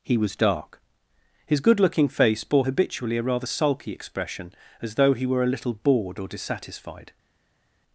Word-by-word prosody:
He 125 - +1
was 105 -3 -1
dark. - - -1 0.6
His 150 - +1
good 230 +8 +5
looking 165 -6 +4
face 110 -4 +2
bore 135 -2 +2
habitually 130 -4 -1
a 115 - -1
rather 125 0 -2
sulky 140 +2 -1
expression 90 +2 -8 0.3
as 110 -1 -7
though 140 0 +5
he 130 +1 -3
were 130 0 +1
a 125 0 +1
little 125 -2 -4
bored 110 -5 0
or 95 -1 -7
dissatisfied. - - -9
125 Hz, 165 wpm, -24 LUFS, 115-140 Hz, 0.6 s, good